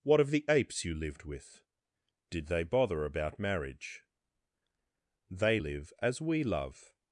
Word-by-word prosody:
What 150 Hz, +2 st, +7 dB
of 145 Hz, -1 st, +5 dB
the 150 Hz, -1 st, +2 dB
apes 150 Hz, -, +4 dB
you 85 Hz, -2 st, -4 dB
lived 75 Hz, -2 st, -7 dB
with? 70 Hz, -3 st, -13 dB, 0.7 s
Did 85 Hz, -4 st, -5 dB
they 85 Hz, -1 st, +1 dB
bother 100 Hz, -5 st, +2 dB
about 75 Hz, +1 st, -4 dB
marriage? 95 Hz, -11 st, -4 dB, 1.3 s
They 110 Hz, +4 st, +3 dB
live 75 Hz, -4 st, -5 dB
as 125 Hz, +4 st, 0 dB
we 160 Hz, -1 st, +1 dB
love. 65 Hz, -, -4 dB
90 Hz, 145 wpm, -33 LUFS, -, 1.3 s, What